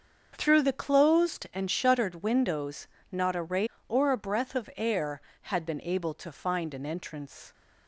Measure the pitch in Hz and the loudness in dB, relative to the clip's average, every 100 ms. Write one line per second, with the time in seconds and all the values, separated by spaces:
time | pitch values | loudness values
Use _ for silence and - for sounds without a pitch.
0 | _ _ _ - - 311 269 - - 277 | _ _ _ -4 4 4 4 -2 2 6
1 | 294 330 339 - - 190 190 - 254 247 | 6 6 2 -4 -8 -4 -4 0 2 2
2 | 196 170 202 254 226 151 143 147 - _ | 0 -2 0 2 2 0 -4 -8 -16 _
3 | _ 180 185 180 165 185 214 _ _ 247 | _ -2 0 0 -2 -2 -2 _ _ 0
4 | 285 247 196 214 254 254 208 - 226 208 | 2 0 0 -2 -2 -6 -6 -4 -2 0
5 | 151 143 - _ - 185 160 147 170 185 | -2 -6 -12 _ -4 -4 -2 -6 -2 -2
6 | 170 151 165 - 185 180 160 139 143 170 | -2 -6 -12 -6 -4 -2 -4 -6 -6 -6
7 | - 151 143 - - _ _ _ | -8 -10 -12 -14 -20 _ _ _